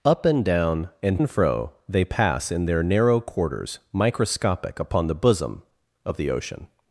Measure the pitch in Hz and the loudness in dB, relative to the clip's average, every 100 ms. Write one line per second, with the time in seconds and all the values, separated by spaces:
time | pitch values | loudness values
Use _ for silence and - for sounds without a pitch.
0 | 143 165 170 147 92 87 85 80 87 _ | 2 2 2 2 2 2 2 0 -4 _
1 | 98 95 151 - 80 57 57 _ - 95 | 0 2 0 2 2 0 -6 _ -2 0
2 | 92 - 101 67 - 87 85 82 85 101 | 0 0 0 0 -4 -2 0 0 2 2
3 | 120 120 - - 80 57 - - _ 95 | 4 2 -2 -4 -2 -4 -10 -12 _ 0
4 | 110 - 110 - 107 90 - - 76 90 | 0 0 -4 0 -2 -2 -6 -8 -2 -2
5 | 82 76 123 95 60 52 _ _ _ _ | 0 2 2 2 -2 -10 _ _ _ _
6 | - 85 71 62 - - - _ _ | -10 -4 -2 -4 -6 -14 -16 _ _